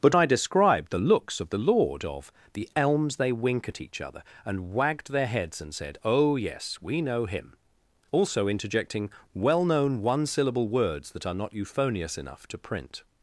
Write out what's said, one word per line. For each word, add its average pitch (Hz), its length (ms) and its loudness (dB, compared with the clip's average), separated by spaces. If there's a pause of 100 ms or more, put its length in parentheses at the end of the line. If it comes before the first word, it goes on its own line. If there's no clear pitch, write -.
But 147 140 8
I 170 100 8
described 131 640 4
the 90 80 -2
looks 156 420 2
of 87 100 -6
the 101 80 -2
lord 123 460 2
of 71 280 -8 (220)
The 104 220 -8
Elms 147 420 2
they 127 140 0
wink 123 360 0
at - 140 -10
each - 180 -12
other - 240 -12 (220)
and 92 260 -6
wagged 139 400 -2
their 139 140 0
heads 107 340 -4
and 76 140 -10
said, 73 300 -10
"Oh, 143 320 4
yes, 98 460 -6
we 151 200 -4
know 120 240 -2
him," 92 280 -6 (560)
also 131 380 2
interjecting 104 640 -2 (240)
well 156 320 2
known 139 360 2
one 135 240 0
syllable 123 420 0
words 101 440 -2
that - 140 -10
are 87 80 -2
not 101 200 -6
euphonious 104 640 -2
enough 67 300 -12
to - 100 -12
print. - 460 -10 (180)